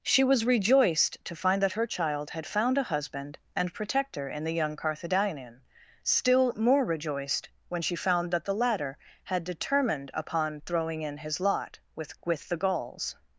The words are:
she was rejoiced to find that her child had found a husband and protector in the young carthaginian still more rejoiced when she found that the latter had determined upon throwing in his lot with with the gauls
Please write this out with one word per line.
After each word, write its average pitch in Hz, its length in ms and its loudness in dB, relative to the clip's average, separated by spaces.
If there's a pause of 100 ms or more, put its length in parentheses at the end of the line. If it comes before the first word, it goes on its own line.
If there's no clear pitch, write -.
she - 200 2
was 254 220 4
rejoiced 226 800 4
to 170 100 -8
find 190 260 2
that 196 120 2
her 226 120 0
child 151 460 -2
had - 160 -6
found 254 320 2
a 254 100 -4
husband 147 480 -4 (180)
and 180 160 -2
protector 208 580 -2
in 151 160 -4
the 165 80 -2
young 156 220 0
carthaginian 156 880 -2 (400)
still 254 540 4
more 254 280 4
rejoiced 151 680 -2 (200)
when 170 140 -2
she 175 120 -2
found 175 360 0
that 170 140 0
the 196 100 0
latter 202 420 0 (280)
had 180 180 0
determined 170 720 0
upon 156 460 -2
throwing 160 420 -2
in 147 160 -6
his 151 200 -6
lot 180 380 0 (180)
with - 280 -8
with 170 240 -2
the 175 80 0
gauls 156 600 -2 (220)